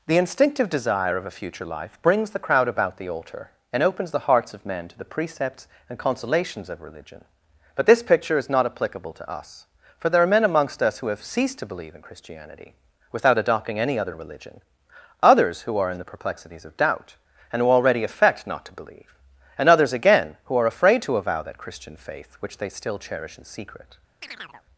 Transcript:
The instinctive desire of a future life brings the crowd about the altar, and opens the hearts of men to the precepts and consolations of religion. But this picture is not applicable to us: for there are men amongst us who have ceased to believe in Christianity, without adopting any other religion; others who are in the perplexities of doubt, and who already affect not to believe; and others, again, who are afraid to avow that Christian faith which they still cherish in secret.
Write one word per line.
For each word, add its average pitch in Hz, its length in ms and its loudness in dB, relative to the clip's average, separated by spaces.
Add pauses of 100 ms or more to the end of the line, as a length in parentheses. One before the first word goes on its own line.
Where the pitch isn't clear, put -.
The 160 100 4
instinctive 254 520 2
desire 101 460 0
of 92 120 -4
a 90 40 -10
future - 340 -10
life 82 360 -10
brings 208 300 2
the 196 80 -10
crowd 131 280 2
about 101 300 -2
the 92 120 -10
altar, - 420 -10 (200)
and 127 120 0
opens 185 280 -2
the 139 140 -4
hearts 120 280 2
of 101 120 -18
men 90 220 -6
to - 100 -20
the - 80 -10
precepts - 640 -8 (200)
and 123 120 -12
consolations 127 720 -4
of 82 120 -10
religion. 76 420 -18 (520)
But 135 100 -2
this 233 180 6
picture 160 340 2
is 131 120 -2
not 131 160 2
applicable 101 480 -6
to - 180 -14
us: - 360 -14 (320)
for 165 100 -2
there 175 140 4
are 180 100 2
men 226 100 4
amongst 160 380 2
us 113 180 0
who 120 100 -4
have 104 140 -4
ceased - 360 -4
to 110 80 -10
believe 85 260 -12
in 80 80 -20
Christianity, 78 720 -18 (380)
without 120 260 4
adopting 110 400 0
any 123 220 -2
other 90 160 -6
religion; 78 460 -16 (600)
others 117 400 4
who 113 160 -4
are 92 140 0
in 90 80 -8
the 90 120 -12
perplexities 85 540 -10
of 80 120 -20
doubt, - 380 -2 (380)
and 117 80 -2
who 123 80 2
already 123 340 4
affect - 440 2
not 82 180 -8
to - 80 -18
believe; - 460 -20 (360)
and 135 140 2
others, 156 240 6
again, 117 420 2 (100)
who 131 120 -2
are 117 80 2
afraid 202 380 4
to 127 140 -2
avow 87 260 -2
that 76 160 -12
Christian - 360 -16
faith 73 440 -16
which - 180 -10
they 101 120 -6
still 104 280 -8
cherish 80 400 -10
in 71 80 -20
secret. - 520 -16 (800)